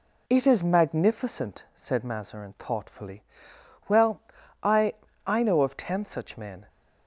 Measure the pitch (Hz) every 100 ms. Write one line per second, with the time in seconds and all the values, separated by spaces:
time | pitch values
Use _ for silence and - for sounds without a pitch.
0 | _ _ _ 254 277 226 175 175 160 156
1 | 190 - 240 - 107 - - - - 127
2 | 123 110 101 107 101 - - 113 - -
3 | 98 98 _ - - - - _ - 214
4 | 226 202 _ - - _ 208 214 214 -
5 | _ _ - 220 233 170 135 - - 190
6 | 202 135 - - 104 92 110 _ _ _